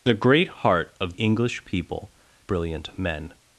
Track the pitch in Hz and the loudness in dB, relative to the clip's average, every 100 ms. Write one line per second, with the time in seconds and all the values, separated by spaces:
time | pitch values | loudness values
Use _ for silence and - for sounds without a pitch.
0 | 127 107 123 151 185 - 117 87 78 _ | 2 4 4 4 2 0 2 2 0 _
1 | 92 87 110 110 117 - - 92 85 - | -8 -2 0 2 0 -4 -8 -8 -6 -12
2 | - _ _ _ - 92 82 78 78 - | -12 _ _ _ -6 -4 -2 -6 -10 -6
3 | 92 78 76 - _ | -6 -6 -10 -16 _